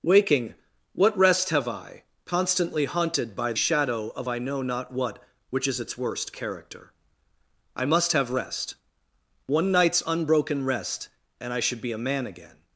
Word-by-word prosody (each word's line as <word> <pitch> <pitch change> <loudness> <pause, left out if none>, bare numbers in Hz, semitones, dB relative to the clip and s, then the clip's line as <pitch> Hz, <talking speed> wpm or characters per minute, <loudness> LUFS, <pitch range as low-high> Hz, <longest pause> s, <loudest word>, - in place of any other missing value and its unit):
Waking, 165 - +5 0.4
what 210 +3 +4
rest 185 -1 +5
have 145 -5 +2
I, 115 -4 -8 0.2
constantly 175 -4 +1
haunted 165 - -1
by 120 +2 -2
shadow 125 -7 +1
of 125 0 -5
I 120 -1 -2
know 135 +2 -3
not 125 0 -4
what 125 -1 -3 0.3
which 130 +1 -1
is 130 -2 -1
its 120 - -6
worst 125 - -3
character? - - -9 0.8
I 130 - -1
must 170 +3 +4
have 135 -6 +2
rest. 130 -3 -3 0.7
One 160 +7 +2
night's 175 -1 +5
unbroken 155 -3 +1
rest, 130 -2 -3 0.3
and 120 0 -7
I 125 - -2
should 120 0 0
be 120 - -3
a 110 - -5
man 130 +2 -2
again. 90 -3 -17
135 Hz, 160 wpm, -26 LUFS, 125-170 Hz, 0.8 s, Waking